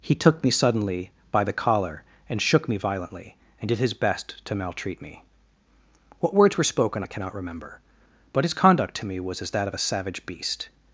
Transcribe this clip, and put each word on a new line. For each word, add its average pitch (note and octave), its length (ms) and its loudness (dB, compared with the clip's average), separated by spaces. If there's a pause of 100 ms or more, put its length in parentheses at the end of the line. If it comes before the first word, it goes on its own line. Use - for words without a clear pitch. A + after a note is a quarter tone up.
He - 140 0
took D#3+ 280 4
me C3 60 2
suddenly G#2 640 0 (200)
by G#2 120 4
the G2 100 -2
collar F#2+ 500 0 (240)
and A#2 140 -4
shook - 260 2
me A2 100 -2
violently, F#2+ 580 -6 (240)
and G#2+ 100 -6
did A2+ 80 2
his A2+ 160 -2
best - 520 -4
to A2 100 -6
maltreat F#2 460 -6
me. D#2 220 -18 (960)
What E3+ 140 0
words G3+ 240 6
were E3+ 60 2
spoken A2 400 0
I G2 80 -6
cannot F#2+ 280 -8
remember; E2 460 -10 (520)
but C#3+ 120 2
his E3+ 80 -2
conduct E3 420 4
to - 100 -8
me F#2+ 140 -4
was F#2 220 -6
as F#2 100 -8
that G2+ 160 0
of F#2+ 80 -6
a F#2+ 60 -8
savage F#2+ 480 -4
beast. - 420 -8 (240)